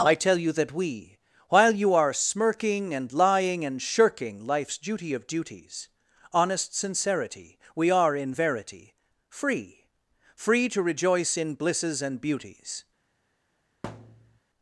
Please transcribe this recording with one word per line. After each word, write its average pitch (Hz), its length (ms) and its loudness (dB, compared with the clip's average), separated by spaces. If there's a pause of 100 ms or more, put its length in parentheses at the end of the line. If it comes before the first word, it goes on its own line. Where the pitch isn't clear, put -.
I 156 100 6
tell 185 220 2
you 165 160 0
that 151 180 -2
we, 143 460 -6 (320)
While 214 260 6
you 196 180 2
are 151 200 4
smirking 208 800 -2
And 131 200 -6
lying 185 500 2
and 131 180 -6
shirking 110 640 0
life's 139 320 -2
duty 170 360 -6
of 117 140 -6
duties, 135 640 -10 (440)
Honest 180 420 0
sincerity, 165 840 -4 (160)
We 165 160 2
are 170 240 4
in 135 180 -4
verity 117 640 -4 (340)
Free! 156 580 -6 (480)
Free 240 340 2
to 202 120 -2
rejoice 175 560 0
In 160 180 -4
blisses 156 460 -2
and 135 200 -6
beauties! - 640 -8 (1800)